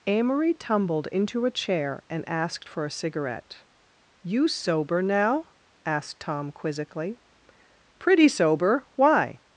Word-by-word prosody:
Amory 265 +11 +2
tumbled 195 - -1
into 210 +6 -1
a 250 - +3
chair 165 - -2
and 160 -1 -6
asked 165 +1 -4
for 155 -3 -6
a 150 - -7
cigarette. 150 -8 -6 0.6
"You 240 - +1
sober 170 - 0
now?" 205 - +2 0.4
asked 150 -2 -4
Tom 145 -2 -6
quizzically. 155 +7 -6 0.8
"Pretty 350 -4 +7
sober. 185 - +3
Why?" 290 +2 +4
185 Hz, 120 wpm, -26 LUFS, 155-250 Hz, 0.8 s, Pretty